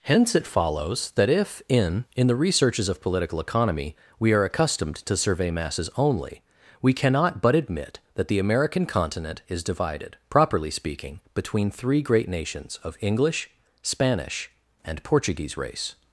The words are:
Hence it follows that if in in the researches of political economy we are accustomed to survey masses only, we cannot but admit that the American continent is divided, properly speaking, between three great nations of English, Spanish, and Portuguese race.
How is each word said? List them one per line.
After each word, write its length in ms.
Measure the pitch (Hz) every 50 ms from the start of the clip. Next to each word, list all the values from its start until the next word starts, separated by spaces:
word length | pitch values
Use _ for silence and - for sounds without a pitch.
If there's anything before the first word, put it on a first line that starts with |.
Hence 320 | _ - 143 226 240 233 -
it 140 | 165 -
follows 640 | - - 104 85 80 76 73 73 82 101 - - -
that 180 | _ - 101 107
if 320 | 156 196 202 - - - - -
in 360 | 131 123 98 85 85 107 123 _ _
in 120 | 123 123
the 80 | 123 120
researches 540 | 123 156 190 175 - 139 123 - - 101 92
of 140 | 90 - -
political 360 | 92 90 90 85 80 - 80
economy 560 | - - - 113 117 107 85 73 69 69 - _ _ _ _ _
we 140 | 113 113 107
are 100 | 104 98
accustomed 520 | 92 - - 160 147 - - - 78 76
to 220 | - - - 104
survey 340 | 90 - 104 92 82 90 87
masses 400 | 82 82 82 80 - - 82 - -
only, 460 | 123 139 147 127 92 67 67 - - _ _ _ _ _ - - _
we 120 | - 131 131
cannot 480 | - - 135 131 139 165 175 - -
but 120 | - 117 135
admit 460 | 165 143 - 87 76 69 - - - _ _ _
that 120 | - 92
the 120 | - 107 98
American 480 | 95 104 110 127 151 - - 185 180
continent 560 | - - 95 85 76 - 87 80 87 - - _ _
is 140 | 90 85
divided, 540 | 82 - 90 - 92 80 78 73 - - - _ _ _
properly 420 | - 143 156 - - 87 78 78
speaking, 480 | - - - 80 73 - - 67 71 - _ _ _
between 340 | 101 90 - - 107 101 101
three 320 | - - - 123 139 147
great 280 | 143 - 117 110 - 92
nations 500 | 90 82 78 - - 71 73 67 - -
of 180 | - 82 - -
English, 500 | - 101 107 113 139 165 160 - - - _ _ _ _ _ _
Spanish, 680 | - - - - 135 131 123 87 65 - - - - - _ _ _ _ _ _ -
and 180 | - 80 69
Portuguese 540 | _ - - 110 - - 82 73 76 73 -
race. 400 | 69 67 58 - - - - - _ _ _